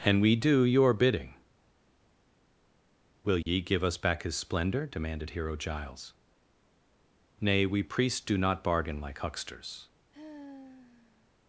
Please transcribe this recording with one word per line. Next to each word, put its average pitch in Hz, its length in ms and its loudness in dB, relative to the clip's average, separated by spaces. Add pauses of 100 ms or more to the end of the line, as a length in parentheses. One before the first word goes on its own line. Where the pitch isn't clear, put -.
"And 101 180 4
we 110 140 6
do 131 280 4
your 127 300 6
bidding, 110 420 0 (1900)
will 98 140 2
ye 87 240 0
give 90 220 0
us 90 140 0
back 87 260 0
His - 120 -4
Splendor?" 95 520 -2
demanded 80 440 -6
Hero 78 240 -4
Giles. 73 580 -8 (1300)
"Nay 98 260 2
we 98 180 0
priests 127 360 -2
do - 180 0
not 95 260 0
bargain 76 360 0
like 71 200 -10
hucksters." - 720 -10 (1600)